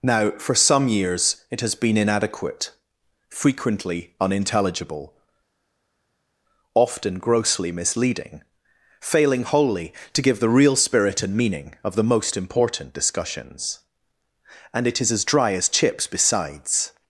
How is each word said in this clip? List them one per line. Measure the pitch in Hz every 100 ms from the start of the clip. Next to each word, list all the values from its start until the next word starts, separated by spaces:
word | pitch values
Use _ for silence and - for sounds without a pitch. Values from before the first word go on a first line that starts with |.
Now, | 127 113 107
for | - -
some | 123 - 139 135
years | 107 92 87 - - _
it | -
has | 117
been | - 117
inadequate, | 107 104 104 107 - 90 - - _ _ _ _ _ _
frequently | - 143 131 123 104 92 87 85 _
unintelligible, | 95 98 98 110 98 82 76 76 71 _ _ _ _ _ _ _ _ _ _ _ _ _ _ _ _
often | 117 120 - 104 90
grossly | 113 117 110 - 87
misleading, | 87 85 113 127 107 - 76 _ _ _ _ _ _
failing | - 160 147 127
wholly | 120 147 143 95 80 - -
to | 156
give | 131 110
the | 113
real | 123 143 135
spirit | - 117 101 95
and | 98
meaning | 104 117 80 67 -
of | 107
the | 98
most | 110 117 - 101
important | 90 120 120 - 67
discussions; | 69 - - - - 64 - - - _ _ _ _ _ _ _ - -
and | 113 120
it | 120
is | 123
as | 110
dry | - 147 117
as | 92 -
chips | - 135 - -
besides. | - - 107 76 73 - - - _